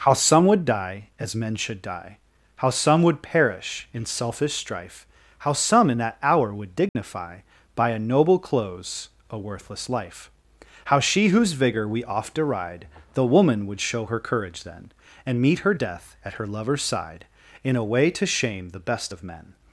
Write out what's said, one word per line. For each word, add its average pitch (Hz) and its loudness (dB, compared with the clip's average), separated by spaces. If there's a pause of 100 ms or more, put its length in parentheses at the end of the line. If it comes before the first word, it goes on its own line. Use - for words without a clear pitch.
How 135 6
some 165 6
would 196 4
die 101 -4 (160)
as 113 -8
men 110 -4
should 107 -8
die, 90 -12 (380)
How 127 2
some 156 4
would 170 2
perish - -2
in 117 -8
selfish 123 -4
strife, - -10 (300)
How 147 -2
some 208 4
in 117 0
that 117 -4
hour 139 2
would 101 -10
dignify 98 -6 (340)
By 117 2
a 110 -2
noble 147 4
close 98 -4 (200)
a 113 -12
worthless 101 -10
life. 104 -8 (540)
How 139 4
she 202 2
whose 202 4
vigor 120 0
we 113 -2
oft 104 -6
deride 90 -4 (280)
The 131 2
woman 123 4
would 101 -8
show 113 -4
her 113 -4
courage 101 -6
then, 85 -18 (360)
And 123 -2
meet 156 2
her 202 2
death 113 -6 (120)
at 98 -12
her 110 -8
lover's 110 -4
side 85 -6 (400)
In 131 0
a 120 0
way 123 2
to 185 -4
shame 95 -4
the 92 -12
best 117 -6
of 87 -14
men. 87 -16 (180)